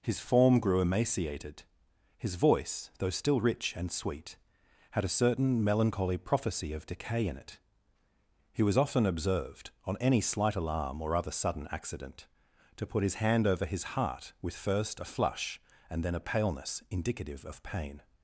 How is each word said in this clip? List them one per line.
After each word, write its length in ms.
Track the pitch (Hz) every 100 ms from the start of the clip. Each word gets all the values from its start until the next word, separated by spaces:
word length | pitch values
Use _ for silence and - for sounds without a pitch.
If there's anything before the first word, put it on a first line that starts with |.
His 160 | - 101
form 400 | - 123 127 123
grew 220 | 101 92
emaciated; 800 | 90 95 117 - 80 73 76 78 - _ _ _ _ _
his 180 | 107 87
voice, 540 | 151 85 - - - _
though 100 | 92
still 320 | - - 135
rich 320 | 113 - - -
and 160 | 90
sweet, 460 | - 95 73 - - _ _ _ _ _
had 120 | -
a 120 | 95 -
certain 460 | 123 123 131 120
melancholy 540 | 104 104 113 104 92 90
prophecy 560 | - 135 110 - 80
of 140 | 78 -
decay 420 | 87 - 117 101
in 80 | 65
it; 240 | - - _ _ _ _ _ _ _ _ _
he 100 | -
was 140 | 104 104
often 280 | 143 131 104
observed, 680 | 82 92 90 65 - - _
on 140 | - 98
any 240 | 123 123
slight 340 | - - 107 101
alarm 460 | 80 80 69 71
or 160 | 80 85
other 140 | 87
sudden 360 | - 95 76 73
accident, 580 | - - 76 67 - - _ _ _ _ -
to 80 | 104
put 180 | 110
his 120 | 98 -
hand 300 | 110 117 104
over 200 | 92 85
his 340 | 95 - -
heart 320 | 101 64 - _
with 140 | 90 -
first 460 | - 98 104 -
a 40 | 87
flush 540 | - 98 - - - _ - -
and 120 | 80
then 140 | 85 85
a 60 |
paleness, 600 | - 113 107 71 - - _
indicative 540 | 92 117 117 73 71
of 180 | 82 -
pain. 400 | - 95 73 73 _ _